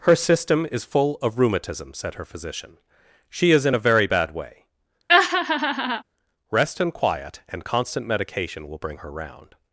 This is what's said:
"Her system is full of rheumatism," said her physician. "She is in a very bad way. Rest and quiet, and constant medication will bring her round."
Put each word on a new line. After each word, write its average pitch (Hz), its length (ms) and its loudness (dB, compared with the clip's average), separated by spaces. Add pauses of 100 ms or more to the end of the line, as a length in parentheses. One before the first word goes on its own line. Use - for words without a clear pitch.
"Her 170 140 8
system 160 560 2
is 120 120 -4
full 143 380 0
of 117 160 -2
rheumatism," 85 560 0
said - 220 -8
her 85 100 -10
physician. 82 540 -12 (500)
"She 175 220 2
is 143 160 4
in 131 80 4
a 113 120 -2
very 110 220 6
bad 85 260 2
way. 78 340 -10 (1800)
Rest 123 300 0
and 175 120 0
quiet, 76 560 -2
and 85 160 -10
constant 120 420 -2
medication 95 600 -4
will 78 80 -10
bring 76 220 -8
her 76 120 -14
round." 73 440 -12 (180)